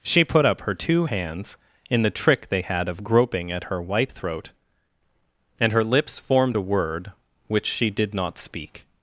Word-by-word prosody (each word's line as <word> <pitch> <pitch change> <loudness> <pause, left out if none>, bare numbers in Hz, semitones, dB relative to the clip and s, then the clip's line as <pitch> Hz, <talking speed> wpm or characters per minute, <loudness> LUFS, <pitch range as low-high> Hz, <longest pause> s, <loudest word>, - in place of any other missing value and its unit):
She 170 - +6
put 155 -2 +4
up 135 - +3
her 105 - -2
two 165 - +1
hands, 95 - -4 0.3
in 120 -2 +3
the 105 - +3
trick - - +2
they 95 -1 0
had 90 -1 -3
of 90 +3 -6
groping 115 -6 +2
at 90 0 -5
her 95 -2 -5
white 105 +9 -1
throat, - - -8 1.1
and 115 -1 +3
her 115 0 +3
lips 130 +7 +1
formed 130 -4 +2
a 105 - +1
word 95 -2 -3 0.4
which 105 -1 0
she 115 -3 +1
did 105 +1 -2
not 90 -3 -4
speak. - - -7
105 Hz, 185 wpm, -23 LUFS, 90-120 Hz, 1.1 s, She